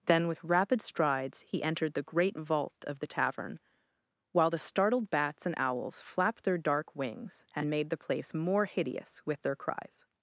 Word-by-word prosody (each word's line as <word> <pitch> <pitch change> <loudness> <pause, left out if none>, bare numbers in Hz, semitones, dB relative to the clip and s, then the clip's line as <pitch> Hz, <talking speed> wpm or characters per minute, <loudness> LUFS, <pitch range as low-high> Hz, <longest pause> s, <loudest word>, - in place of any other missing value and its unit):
Then 170 0 +6
with 165 -1 -3
rapid 185 +8 +4
strides 135 -9 0
he - - -4
entered 160 0 0
the - - -1
great 175 +5 +2
vault 155 -2 0
of 145 -1 -5
the 150 - -5
tavern, - - -1 0.7
while 165 -2 +5
the 165 - -1
startled 210 +6 +2
bats 145 -1 0
and 175 -2 0
owls 125 -1 -1
flapped 200 +5 0
their 185 -2 +3
dark 155 -1 0
wings 140 - -7
and 150 0 -1
made 150 0 0
the 165 - -1
place - - -4
more 185 +6 +3
hideous 185 -3 -4
with 150 -1 -2
their 140 - 0
cries. - - -7
160 Hz, 180 wpm, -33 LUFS, 150-180 Hz, 0.7 s, Then